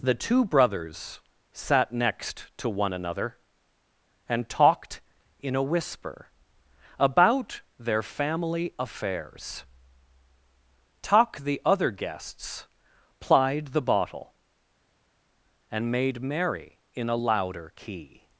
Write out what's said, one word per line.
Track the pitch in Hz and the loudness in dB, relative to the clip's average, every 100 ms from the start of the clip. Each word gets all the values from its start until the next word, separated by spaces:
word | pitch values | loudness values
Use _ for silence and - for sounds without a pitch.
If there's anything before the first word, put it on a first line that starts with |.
The | 127 | 2
two | 123 - 254 | 0 2 2
brothers | 233 147 123 98 82 78 - - _ _ _ | 4 4 4 2 -8 -12 -14 -16 _ _ _
sat | - - 139 - | -16 2 2 2
next | 120 120 - - - - - | 0 0 -2 -12 -12 -18 -6
to | 123 | -4
one | 101 101 | 0 -2
another, | 90 90 87 117 - _ _ _ _ _ _ _ _ - | -2 -4 -4 -6 -8 _ _ _ _ _ _ _ _ -6
and | 117 117 | -4 -4
talked | - 156 165 - - _ _ _ _ | 4 4 4 -8 -18 _ _ _ _
in | 139 | -4
a | 135 | -2
whisper | 135 170 - - - - - _ _ _ _ _ - - | 0 -2 -4 -10 -12 -12 -18 _ _ _ _ _ -20 0
about | 139 131 185 269 220 - _ - | 2 6 6 4 -4 -14 _ -8
their | 117 110 | 0 0
family | 110 - 147 165 165 170 170 - | -2 -4 -2 -2 -4 -4 -6 -6
affairs; | 131 - 104 90 71 - - - - - _ _ _ _ _ _ _ _ _ _ _ _ | -8 -4 -4 -4 -6 -14 -14 -14 -16 -20 _ _ _ _ _ _ _ _ _ _ _ _
tuck | - 208 233 - | 4 4 4 -2
the | 143 139 | -4 0
other | 151 185 151 | 2 4 2
guests | 98 90 78 - - - - - _ _ _ _ _ | 0 -6 -6 -12 -14 -12 -12 -16 _ _ _ _ _
plied | - 143 131 147 147 | 4 6 6 -2 -2
the | 143 | -2
bottle, | 123 104 90 71 - _ _ _ _ _ _ _ _ _ _ _ _ _ _ | 2 2 2 -6 -14 _ _ _ _ _ _ _ _ _ _ _ _ _ _
and | 110 117 | -4 -2
made | 123 135 117 | 0 -2 -4
merry | 131 151 180 90 76 _ _ | -6 -4 -4 -4 -10 _ _
in | - 117 | -6 -2
a | |
louder | 120 120 107 92 87 80 - | 0 2 2 0 -6 -12 -14
key. | - 92 73 - _ | -10 -10 -12 -20 _